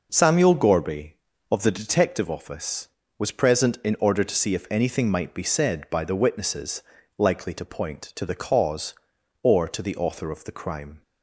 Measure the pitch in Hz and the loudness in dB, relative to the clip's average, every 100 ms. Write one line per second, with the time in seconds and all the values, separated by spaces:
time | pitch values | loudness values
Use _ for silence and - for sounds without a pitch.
0 | _ - 165 170 180 160 113 90 80 76 | _ 2 4 6 6 6 4 4 2 -8
1 | 78 _ _ _ _ 110 107 95 107 165 | -10 _ _ _ _ 0 0 0 -2 2
2 | 175 - 95 78 - 76 - - - _ | 2 0 -4 -6 -8 -12 -10 -10 -14 _
3 | _ _ 107 - 127 123 127 117 107 107 | _ _ -6 2 4 4 2 0 -4 0
4 | 104 98 98 - 107 92 - 107 123 - | 2 2 0 -2 -2 -2 -2 0 0 0
5 | 117 90 80 - 87 - 143 82 - 82 | 0 0 -2 -6 -4 0 0 -2 -4 -4
6 | 80 95 123 - 98 71 - - _ _ | -2 2 0 0 -6 -6 -8 -12 _ _
7 | _ - 101 90 - 85 90 - 85 71 | _ 0 2 2 -6 -10 -10 -6 -6 -6
8 | - - 87 - - 131 82 78 - - | -14 -10 -6 -6 0 2 2 -4 -10 -14
9 | _ _ _ _ 127 95 80 - 98 87 | _ _ _ _ 4 4 2 -4 -6 -4
10 | 85 - 82 76 - - - 78 73 80 | -4 -4 -8 -8 -12 -10 -8 -8 -10 -18
11 | _ _ | _ _